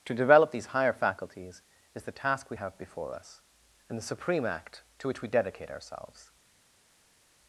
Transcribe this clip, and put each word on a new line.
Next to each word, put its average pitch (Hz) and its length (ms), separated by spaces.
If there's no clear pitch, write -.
To 123 100
develop 143 360
these 110 160
higher 131 260
faculties 92 680
is 113 100
the - 80
task 135 380
we 117 80
have 98 240
before 80 360
us, - 260
and 117 100
the 107 40
supreme 139 420
act 85 400
to 139 100
which 127 140
we 113 60
dedicate 98 420
ourselves. - 600